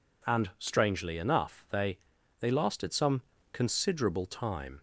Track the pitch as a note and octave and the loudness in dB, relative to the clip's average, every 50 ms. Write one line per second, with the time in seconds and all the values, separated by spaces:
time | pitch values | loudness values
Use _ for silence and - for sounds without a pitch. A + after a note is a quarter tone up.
0 | _ _ _ _ - B2 A#2+ A2+ A2 F#2+ - _ - - - B2 A2 G#2 F#2+ F2+ | _ _ _ _ -2 0 2 2 2 0 -4 _ -10 0 4 4 4 4 2 -2
1 | - E2+ E2 E2 E2+ A#2+ D#3+ C3 D2+ - - - - _ - G2+ G2+ G2+ F#2 - | -4 -4 -4 -2 0 2 2 2 0 -2 -8 -20 -10 _ -2 0 0 0 -2 -6
2 | _ _ _ _ _ _ _ _ - A#2+ B2+ D3 E3+ G3+ - - - - - - | _ _ _ _ _ _ _ _ 0 0 2 2 2 0 -2 -4 -6 -4 -2 0
3 | D#3 C#3+ C#3 B2+ - _ _ _ _ _ - - B2 A2+ - - - G3+ F3+ D3+ | 2 2 2 0 -4 _ _ _ _ _ -2 0 0 0 0 0 0 -2 0 2
4 | B2+ G2 E2 F#2+ F2+ - - - B2 G#2+ F#2+ D#2 C2+ C2 C2+ - | 0 0 0 0 -4 -6 -6 -4 -2 -2 -2 -4 -6 -8 -10 -14